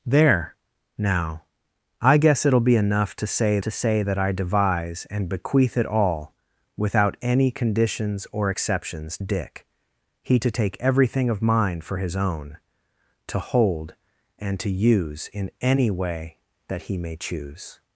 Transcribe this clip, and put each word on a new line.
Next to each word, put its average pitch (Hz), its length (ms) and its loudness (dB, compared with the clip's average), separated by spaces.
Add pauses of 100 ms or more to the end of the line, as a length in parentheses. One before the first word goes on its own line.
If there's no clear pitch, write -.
There, 120 500 4 (420)
now, 85 460 0 (580)
I 135 160 6
guess 147 280 4
it'll 127 140 4
be 120 160 4
enough 104 420 0
to 107 100 -4
say 104 340 0
to 110 100 -4
say 110 300 0
that 98 180 0
I 95 140 0
devise 90 760 -2
and 101 200 -4
bequeath 123 480 0
it 117 100 2
all, 87 480 0 (400)
without 104 460 2
any 127 300 2
conditions 107 840 -2
or 104 180 0
exceptions, 85 720 -4
Dick, 95 460 -6 (580)
he 127 160 2
to 120 100 0
take 107 300 -2
everything 131 500 2
of 104 120 -2
mine 107 400 0
for 95 160 -8
his 90 180 -4
own, 78 420 -4 (720)
to 98 120 -4
hold 90 560 0 (440)
and 98 220 -4
to 104 80 -2
use 92 640 0
in 101 260 -6
any 127 320 2
way 87 460 -4 (320)
that 92 140 -6
he 95 140 -4
may 82 200 -6
choose. 73 640 -10 (140)